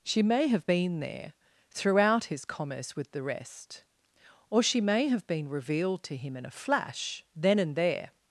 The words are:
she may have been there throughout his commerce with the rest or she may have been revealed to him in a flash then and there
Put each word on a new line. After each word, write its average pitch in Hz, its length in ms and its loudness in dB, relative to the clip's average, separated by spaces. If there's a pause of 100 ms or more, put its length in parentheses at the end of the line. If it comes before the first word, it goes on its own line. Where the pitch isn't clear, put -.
she - 200 2
may 240 240 4
have 226 200 2
been 175 360 0
there 131 320 -10 (380)
throughout 208 540 4
his 147 200 -8
commerce 139 500 -8
with 143 160 -6
the 143 120 -6
rest - 600 -10 (680)
or 226 140 4
she 240 180 2
may 214 280 2
have 240 180 0
been 156 220 -4
revealed 151 560 -2
to 139 120 -8
him 131 200 -8
in 127 80 -10
a 131 60 -12
flash - 840 -4
then 190 240 4
and 156 180 0
there 160 340 0 (200)